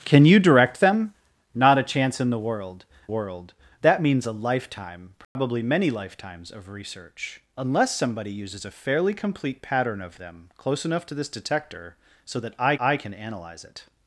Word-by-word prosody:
"Can 145 0 +8
you 190 +7 +10
direct 130 - +6
them?" 205 +2 +3 0.4
"Not 135 +3 +6
a 135 - +2
chance 130 -2 -1
in 125 -2 0
the 115 -2 -3
world 100 -5 -8 0.2
world. 95 -5 -8 0.3
That - - +4
means 130 -5 +1
a - - -4
lifetime, 100 -6 -7
probably 125 -3 -5
many 155 +8 +1
lifetimes, 95 -5 -12
of 100 -3 -19
research, 100 -1 -12 0.2
unless 135 - 0
somebody 110 -3 -4
uses 100 0 -11
a 100 - -16
fairly 165 +9 -1
complete 185 -10 -7
pattern 120 -7 -3
of 90 -1 -16
them 85 -1 -19
close 140 +1 -4
enough 165 +1 -3
to 150 - -12
this 145 0 -7
detector 145 - -7 0.3
so - - -7
that 115 -1 -11
I 140 +4 +2
I 145 - +1
can 105 -7 -11
analyze 95 -6 -13
it. - - -18
120 Hz, 175 wpm, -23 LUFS, 100-145 Hz, 0.4 s, you